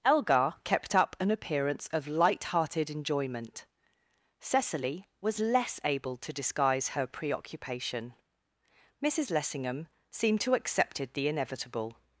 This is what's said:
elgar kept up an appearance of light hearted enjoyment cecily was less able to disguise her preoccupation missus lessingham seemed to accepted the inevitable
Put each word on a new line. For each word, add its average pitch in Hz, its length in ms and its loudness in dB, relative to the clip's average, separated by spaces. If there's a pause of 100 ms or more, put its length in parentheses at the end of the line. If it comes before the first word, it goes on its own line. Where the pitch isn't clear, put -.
elgar 170 600 4
kept - 320 0
up 185 240 4
an 190 100 2
appearance 147 600 -2
of 147 160 -2
light 170 380 4
hearted 160 440 0
enjoyment 139 760 -4 (720)
cecily 165 680 -2 (160)
was 208 180 -2
less 240 440 0
able 135 340 -2
to - 160 -10
disguise 135 640 0
her 139 80 0
preoccupation 123 1080 -6 (840)
missus 294 300 -2
lessingham 143 600 -2 (200)
seemed 214 320 2
to 254 140 4
accepted - 580 -2
the 139 140 0
inevitable 123 720 -4 (220)